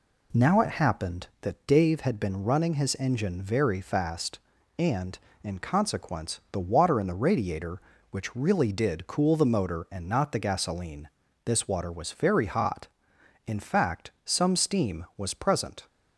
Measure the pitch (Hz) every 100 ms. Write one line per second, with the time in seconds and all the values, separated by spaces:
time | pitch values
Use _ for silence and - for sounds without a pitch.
0 | _ _ _ 120 131 202 226 - 143 -
1 | 92 90 - _ 101 - - 143 165 160
2 | 135 104 104 95 101 147 165 143 139 -
3 | 131 123 101 87 95 120 139 95 - 101
4 | 82 - - - _ _ _ - 170 95
5 | 92 - - _ 104 95 - 190 208 98
6 | - 80 80 - _ 101 90 123 175 127
7 | 98 87 139 196 92 78 85 90 - _
8 | _ 98 - 117 151 196 117 95 110 80
9 | - - 151 160 139 110 92 85 - 92
10 | 85 120 143 117 101 95 - 85 82 73
11 | - _ _ _ - 117 - 92 87 85
12 | 80 - 107 123 98 113 107 - - _
13 | _ _ _ _ - 104 - 202 104 85
14 | - _ - - 180 175 - 196 123 82
15 | 85 - 98 - - 175 - - - _
16 | _